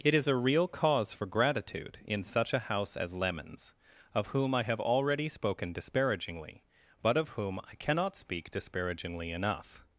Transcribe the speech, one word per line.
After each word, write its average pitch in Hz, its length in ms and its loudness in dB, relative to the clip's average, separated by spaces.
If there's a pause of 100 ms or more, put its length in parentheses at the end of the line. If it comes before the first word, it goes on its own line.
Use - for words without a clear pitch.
It 151 120 6
is 143 120 4
a 139 80 6
real 135 320 4
cause 143 460 2
for - 140 -6
gratitude 117 800 0
in 101 180 -2
such - 300 2
a 127 60 2
house 101 360 -2
as 90 180 -4
Lemon's, 90 600 -4 (400)
of 107 140 2
whom 135 260 0
I 120 100 2
have 113 160 0
already 143 480 2
spoken 95 460 -2
disparagingly, 87 880 -4 (380)
but 120 160 4
of 160 120 -2
whom 98 300 -4
I - 180 -16
cannot 170 380 0
speak - 340 -8
disparagingly 87 800 -4
enough. 87 540 -4 (140)